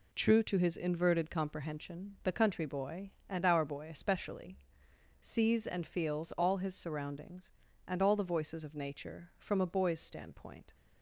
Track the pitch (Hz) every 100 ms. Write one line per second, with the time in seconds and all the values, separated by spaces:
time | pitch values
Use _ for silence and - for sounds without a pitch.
0 | - - - 220 220 190 175 165 180 170
1 | 175 165 160 170 151 151 143 151 - 170
2 | 202 196 190 - 220 - 156 139 135 175
3 | 196 _ - 185 180 170 156 143 156 160
4 | - 185 - - - 190 - - - -
5 | - _ - - 220 226 - 180 160 180
6 | 160 151 165 - 175 190 190 180 170 151
7 | 143 143 - 180 - _ - - - 180
8 | 196 208 180 170 156 165 151 151 139 -
9 | - 165 175 _ - 196 180 190 185 165
10 | - 156 - - - - - - _ _